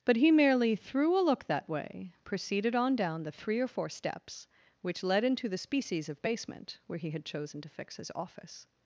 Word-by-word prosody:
But 245 - +5
he 305 +8 +7
merely 260 -7 +7
threw 290 - +2
a 380 - +4
look 275 -6 +2
that 150 -1 -2
way 160 +4 -6
proceeded 200 +4 -1
on 250 +2 +3
down 165 -8 -2
the 155 - -7
three 215 +8 -3
or 255 - +1
four - - -5
steps - - -8 0.3
which 180 +1 -5
led 190 +3 +3
into 255 -1 +1
the 185 -4 -4
species 185 - -3
of 145 -2 -9
basement 230 0 -5
where 170 - -7
he 165 -2 -6
had 160 -1 -7
chosen 150 -2 -8
to 160 - -15
fix - - -12
his - - -10
office. - - -11
205 Hz, 210 wpm, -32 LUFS, 160-255 Hz, 0.3 s, he